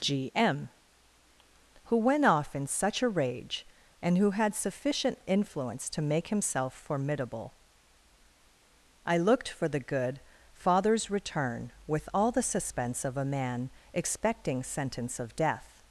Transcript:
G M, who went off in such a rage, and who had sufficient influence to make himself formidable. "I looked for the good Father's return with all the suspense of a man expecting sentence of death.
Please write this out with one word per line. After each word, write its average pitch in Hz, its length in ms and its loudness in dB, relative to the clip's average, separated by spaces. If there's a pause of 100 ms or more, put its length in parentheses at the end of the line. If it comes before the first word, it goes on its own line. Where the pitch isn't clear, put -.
G 135 340 0
M, 160 340 2 (1160)
who 233 120 4
went 269 280 4
off 160 300 4
in 139 120 -2
such - 340 0
a 254 60 2
rage, 139 580 -2 (360)
and 175 160 4
who 202 140 6
had 214 240 0
sufficient - 720 -2
influence 143 640 -2
to - 100 -2
make 151 260 2
himself 139 460 0
formidable. 135 800 -4 (1500)
"I 170 120 2
looked 208 300 2
for - 200 -4
the 151 120 -2
good 131 400 -2 (340)
Father's 196 560 2
return 123 640 -4 (160)
with 151 260 -2
all 208 180 2
the 240 120 0
suspense - 640 -2
of 127 100 -4
a 139 100 -2
man 131 440 -2 (240)
expecting 170 720 -2
sentence 123 560 -6
of 117 160 -8
death. 147 380 0 (160)